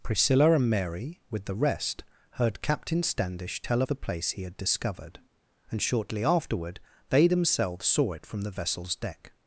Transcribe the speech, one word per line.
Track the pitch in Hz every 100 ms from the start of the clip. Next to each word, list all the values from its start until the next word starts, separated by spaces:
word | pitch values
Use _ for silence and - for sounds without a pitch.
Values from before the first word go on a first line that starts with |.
Priscilla | - 107 - 135 156
and | 160 123
Mary, | 107 90 87 131 175 _
with | 107
the | 98
rest, | 98 139 90 - - - _ _
heard | - 117 -
Captain | - 147 - 170
Standish | 170 - 92 90 90 -
tell | - 120
of | 131
the |
place | 135 - 85 -
he | -
had | 90 -
discovered, | 92 - 110 90 80 - _ _ _ _ _
and | 110
shortly | - 120 101 104
afterward | 120 175 - 98 85 90 - _ _
they | 139 165
themselves | 175 170 - 95 90
saw | - - 117
it | 80
from | - 107
the | 101
vessel's | 95 85 - 90
deck. | - 104 - - _